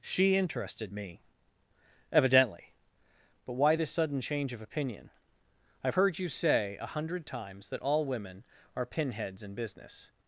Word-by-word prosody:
"She 190 Hz, +1 st, +4 dB
interested 125 Hz, -, -1 dB
me." 100 Hz, -4 st, -9 dB, 0.9 s
"Evidently. 130 Hz, -7 st, +5 dB, 0.7 s
But 125 Hz, -, -7 dB
why 145 Hz, +5 st, +5 dB
this 160 Hz, -2 st, +1 dB
sudden 150 Hz, -5 st, +2 dB
change 140 Hz, -1 st, -2 dB
of 115 Hz, -, -9 dB
opinion? 125 Hz, 0 st, -5 dB, 0.7 s
I've -, -, 0 dB
heard 190 Hz, -2 st, +4 dB
you 185 Hz, -1 st, -2 dB
say 100 Hz, -8 st, +2 dB
a -, -, -5 dB
hundred 160 Hz, +2 st, -5 dB
times 100 Hz, -5 st, -8 dB
that -, -, -5 dB
all 150 Hz, +3 st, +2 dB
women 105 Hz, -7 st, -6 dB, 0.3 s
are 125 Hz, -, -1 dB
pinheads 110 Hz, -10 st, -4 dB
in 100 Hz, -1 st, -10 dB
business." 115 Hz, -2 st, -8 dB
130 Hz, 145 wpm, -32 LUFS, 105-155 Hz, 0.9 s, Evidently